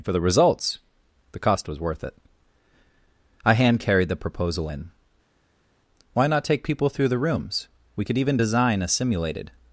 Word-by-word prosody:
For 100 Hz, -, -4 dB
the 90 Hz, -2 st, 0 dB
results, 90 Hz, +1 st, +3 dB, 0.5 s
the -, -, -12 dB
cost -, -, +1 dB
was 75 Hz, -, -9 dB
worth 85 Hz, -1 st, -5 dB
it. -, -, -9 dB, 1.3 s
I 110 Hz, -, +7 dB
hand 120 Hz, 0 st, +4 dB
carried 95 Hz, -4 st, +2 dB
the 95 Hz, -, -1 dB
proposal 85 Hz, -1 st, -5 dB
in. 75 Hz, +3 st, -10 dB, 1.2 s
Why 125 Hz, +3 st, +3 dB
not 150 Hz, -1 st, +1 dB
take 150 Hz, -2 st, 0 dB
people 145 Hz, -2 st, 0 dB
through 135 Hz, -1 st, 0 dB
the 125 Hz, -1 st, 0 dB
rooms? 160 Hz, +5 st, -2 dB, 0.3 s
We 105 Hz, -, -4 dB
could 125 Hz, +2 st, -2 dB
even 135 Hz, 0 st, +1 dB
design 115 Hz, -3 st, +2 dB
a 90 Hz, -, -4 dB
simulated 85 Hz, -9 st, -1 dB
110 Hz, 165 wpm, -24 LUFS, 90-130 Hz, 1.3 s, I